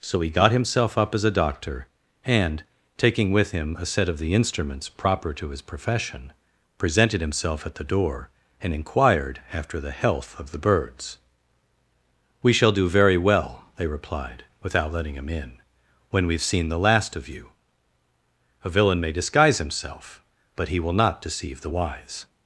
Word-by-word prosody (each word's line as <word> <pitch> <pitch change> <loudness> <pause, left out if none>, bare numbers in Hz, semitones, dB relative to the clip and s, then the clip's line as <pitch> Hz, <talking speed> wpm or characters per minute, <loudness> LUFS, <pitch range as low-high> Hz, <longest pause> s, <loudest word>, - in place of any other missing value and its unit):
So 95 - -2
he 80 -1 -2
got 110 +7 +5
himself 125 -1 +1
up 105 0 +2
as 110 - -1
a 110 - +4
doctor, 75 -7 -3 0.4
and, 90 -11 +1 0.3
taking 110 -4 +3
with 105 0 +3
him 80 -2 -5
a 90 - -8
set 95 0 0
of 80 - -3
the 80 +3 -3
instruments 105 - -1
proper 95 -5 -2
to 75 0 -9
his 70 - -10
profession, 65 0 -5 0.5
presented 105 +5 +3
himself 80 0 -3
at - - -10
the - - -9
door, 95 0 -2 0.3
and 85 - -3
inquired 70 -3 +2
after - - -7
the - - -8
health - - -2
of - - -13
the - - -9
Birds. - - -1 1.2
"We 125 -1 +6
shall 115 -2 +6
do 95 -3 +1
very 100 -1 +6
well," 100 +3 +1
they 85 - -3
replied, 70 -4 -9 0.2
without 75 +2 -1
letting 80 -4 -5
him 70 +1 -11
in, 65 -7 -9 0.5
"when 95 -2 +2
we've 85 -2 -1
seen 85 -5 0
the 80 +1 -3
last 110 +2 +3
of - - -10
you." - - -15 1.1
A - - -5
villain 100 -4 +3
may 80 -1 -2
disguise 145 - +5
himself, 75 -2 -8 0.3
but - - -4
he 90 - -1
will 85 +2 -2
not 110 +1 +3
deceive - - -7
the - - -9
wise. 85 -3 -6
90 Hz, 170 wpm, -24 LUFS, 80-105 Hz, 1.2 s, We